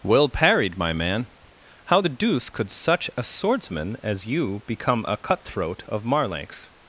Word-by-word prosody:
Well 145 0 +5
parried, 100 - +3
my 85 -1 0
man! 95 +9 -2 0.6
How 185 +3 +5
the 175 - +1
deuce 140 - 0
could 110 -4 -5
such - - +3
a - - -2
swordsman 95 +10 +1
as 105 -2 -3
you 110 - -3
become 115 0 -1
a - - -1
cutthroat - - -4
of 110 +1 -5
Marlanx?" 145 +2 -2
110 Hz, 155 wpm, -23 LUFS, 95-140 Hz, 0.6 s, Well